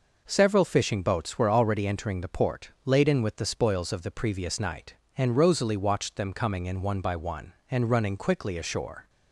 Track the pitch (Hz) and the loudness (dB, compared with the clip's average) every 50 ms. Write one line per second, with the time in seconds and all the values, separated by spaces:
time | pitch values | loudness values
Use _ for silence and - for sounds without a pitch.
0 | _ _ _ _ _ - - - 196 202 208 202 165 - - 143 - - 117 101 | _ _ _ _ _ -4 4 4 4 6 6 4 2 4 2 2 2 2 -2 0
1 | 90 107 95 85 - - - - 120 104 104 120 117 107 107 104 101 101 101 98 | 0 0 0 0 -2 -8 -2 0 2 4 4 4 4 4 2 0 0 -2 -4 -4
2 | - 107 95 90 87 - - - 123 85 - - - - _ _ _ 127 131 139 | -4 -4 -4 -4 -6 -8 0 0 0 0 0 -6 -14 -20 _ _ _ 2 4 4
3 | 147 147 147 131 113 107 - - 113 - - _ 123 110 98 90 87 - - 90 | 4 4 4 2 2 0 -2 -2 -6 -6 0 _ 2 2 2 0 -2 -4 -6 -6
4 | 82 104 - - - 113 98 98 90 82 - - 107 90 80 - - - - _ | -6 -10 -8 -4 -4 -2 -2 -2 -4 -6 -4 -4 -4 -6 -6 -8 -14 -20 -20 _
5 | _ _ _ - 131 123 117 131 160 185 165 - 131 110 107 98 98 101 101 101 | _ _ _ -2 0 2 4 4 4 4 4 2 0 -2 -2 0 0 0 0 0
6 | - - _ - 101 98 92 - 127 107 98 90 90 90 92 92 90 101 101 95 | -4 -8 _ -4 -6 -4 -4 -2 -2 -2 -2 -2 -4 -4 -4 -4 -2 -2 -4 -2
7 | 92 95 90 82 78 85 82 73 55 87 _ _ _ _ 135 123 120 113 123 117 | -2 -4 -4 -4 -6 -6 -8 -8 -10 -14 _ _ _ _ -2 -2 0 2 2 2
8 | 107 101 98 95 - - 185 _ - 107 90 82 80 - - 92 65 - - - | 2 0 -4 -2 -2 -2 -2 _ -2 -6 -6 -6 -6 -4 -6 -6 -6 -6 -12 -16
9 | - _ _ _ _ _ | -20 _ _ _ _ _